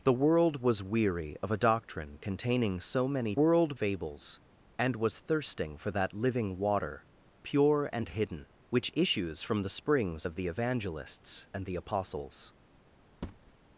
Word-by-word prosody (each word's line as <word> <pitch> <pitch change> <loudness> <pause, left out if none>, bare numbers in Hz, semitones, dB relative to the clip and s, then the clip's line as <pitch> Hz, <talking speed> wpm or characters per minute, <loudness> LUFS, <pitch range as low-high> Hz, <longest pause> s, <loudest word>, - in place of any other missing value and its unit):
The 130 0 +4
world 160 -3 +5
was 120 -5 +3
weary 95 -7 -1
of 95 - -3
a 110 - -1
doctrine 110 -11 +1
containing 105 - -1
so 130 +8 +2
many 125 -7 -2
world 165 -3 +4
fables, 100 - -3 0.4
and 125 +1 +1
was 110 0 0
thirsting 130 - -2
for - - -5
that 95 -1 -1
living 110 -4 -1
water, 100 -1 -1 0.4
pure 145 0 +4
and 115 -1 -4
hidden, 90 -9 -4 0.2
which 125 0 +2
issues 90 - +2
from 105 -3 0
the 95 0 +3
springs 105 - +1
of 90 -3 -5
the 95 0 -4
evangelists 105 -2 -2
and 100 -1 -6
the 90 -1 -6
apostles. 90 - -3
110 Hz, 145 wpm, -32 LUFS, 95-130 Hz, 0.4 s, world